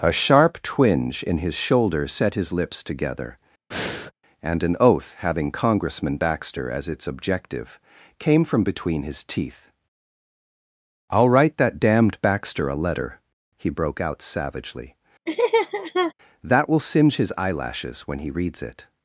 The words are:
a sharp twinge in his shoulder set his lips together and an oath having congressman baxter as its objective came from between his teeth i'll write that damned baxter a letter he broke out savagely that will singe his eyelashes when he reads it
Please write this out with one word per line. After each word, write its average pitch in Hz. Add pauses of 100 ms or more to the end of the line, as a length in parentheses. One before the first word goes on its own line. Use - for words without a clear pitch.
a 82
sharp 147
twinge 71
in 90
his 80
shoulder 90
set 104
his 95
lips 87
together 65 (1040)
and 82
an 87
oath 110
having 80
congressman 80
baxter 76
as 69
its 76
objective 67 (400)
came 156
from 120
between 85
his 73
teeth - (1400)
i'll 117
write 143
that 113
damned 110
baxter 98
a 69
letter 73 (380)
he 85
broke 73
out 80
savagely 65 (1500)
that 127
will 156
singe 151
his 104
eyelashes 71
when 71
he 73
reads 85
it - (180)